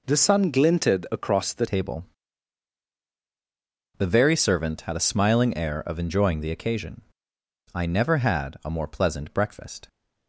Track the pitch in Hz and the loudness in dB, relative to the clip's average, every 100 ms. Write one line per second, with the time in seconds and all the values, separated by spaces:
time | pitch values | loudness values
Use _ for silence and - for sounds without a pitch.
0 | - 147 - 202 190 131 156 175 127 95 | 0 2 4 4 4 4 4 4 2 0
1 | 87 113 - 98 - - 117 98 - 71 | -2 -6 0 0 0 -4 -2 -2 -2 -8
2 | 90 _ _ _ _ _ _ _ _ _ | -10 _ _ _ _ _ _ _ _ _
3 | _ _ _ _ _ _ _ _ _ _ | _ _ _ _ _ _ _ _ _ _
4 | 92 110 139 160 - 87 80 78 - 80 | 2 4 4 2 2 0 0 -6 -6 -4
5 | - 101 104 117 123 - 80 76 - 82 | -2 0 2 2 2 0 -4 -4 -6 -6
6 | 85 92 101 78 78 82 113 113 - - | -2 0 0 0 -4 -4 -4 -6 -8 -14
7 | _ _ _ _ _ _ _ 90 85 90 | _ _ _ _ _ _ _ -4 -2 0
8 | 123 156 117 85 69 - 78 82 76 - | 0 2 2 0 -4 -10 -8 -6 -6 0
9 | 90 71 76 - 104 - - - - _ | 0 0 -6 -2 -2 -4 -16 -16 -20 _
10 | _ _ | _ _